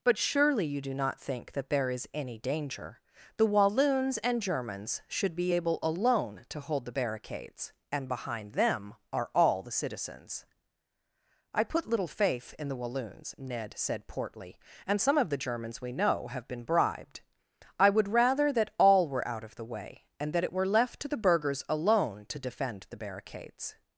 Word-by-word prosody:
"But 245 Hz, -3 st, +5 dB
surely 285 Hz, -, +4 dB
you 145 Hz, -1 st, -3 dB
do 135 Hz, 0 st, -5 dB
not 135 Hz, 0 st, -1 dB
think 130 Hz, -4 st, -6 dB
that 140 Hz, -1 st, -5 dB
there 140 Hz, -3 st, +2 dB
is 125 Hz, 0 st, -4 dB
any 130 Hz, -6 st, -5 dB
danger. 140 Hz, +4 st, -5 dB, 0.4 s
The 220 Hz, -, +6 dB
Walloons 260 Hz, +6 st, +4 dB
and 240 Hz, 0 st, +1 dB
Germans 120 Hz, -, -3 dB
should 195 Hz, -6 st, -1 dB
be 175 Hz, +1 st, 0 dB
able 170 Hz, -1 st, +1 dB
alone 165 Hz, -, +1 dB
to 150 Hz, -, -6 dB
hold 140 Hz, -3 st, -3 dB
the 120 Hz, -, -8 dB
barricades, 115 Hz, -5 st, -5 dB, 0.2 s
and 140 Hz, -2 st, -2 dB
behind 115 Hz, -4 st, -5 dB
them 100 Hz, 0 st, +1 dB, 0.2 s
are -, -, -2 dB
all -, -, +5 dB
the -, -, -11 dB
citizens." -, -, -4 dB, 1.1 s
"I 215 Hz, -, +3 dB
put 325 Hz, +3 st, -2 dB
little 215 Hz, -6 st, +1 dB
faith 145 Hz, -, -1 dB
in 150 Hz, -2 st, -5 dB
the 135 Hz, -, -4 dB
Walloons," 120 Hz, -2 st, -6 dB
Ned 120 Hz, -5 st, -7 dB
said -, -, -2 dB
portly; -, -, -8 dB, 0.3 s
"and 200 Hz, +1 st, +2 dB
some 280 Hz, +6 st, +4 dB
of 250 Hz, -, +3 dB
the 140 Hz, -, +1 dB
Germans 120 Hz, -3 st, -5 dB
we 125 Hz, 0 st, -5 dB
know 200 Hz, +11 st, +1 dB
have 125 Hz, -1 st, -7 dB
been 120 Hz, -1 st, -7 dB
bribed. 170 Hz, +7 st, +1 dB, 0.6 s
I 200 Hz, -, +9 dB
would 210 Hz, 0 st, +3 dB
rather 260 Hz, +7 st, +4 dB
that 220 Hz, -4 st, +1 dB
all 195 Hz, -4 st, +8 dB
were 130 Hz, -2 st, -2 dB
out 115 Hz, -2 st, -4 dB
of 110 Hz, -, -14 dB
the 115 Hz, -, -8 dB
way, 110 Hz, -3 st, -10 dB
and 150 Hz, +1 st, -4 dB
that 175 Hz, 0 st, +2 dB
it -, -, -4 dB
were 190 Hz, 0 st, +1 dB
left 225 Hz, +5 st, +3 dB
to 290 Hz, -, -4 dB
the 295 Hz, -, -1 dB
burghers 165 Hz, -9 st, +2 dB
alone 155 Hz, -, +2 dB
to 150 Hz, -, -6 dB
defend 125 Hz, -5 st, -5 dB
the -, -, -11 dB
barricades. -, -, -9 dB
150 Hz, 185 wpm, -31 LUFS, 125-205 Hz, 1.1 s, I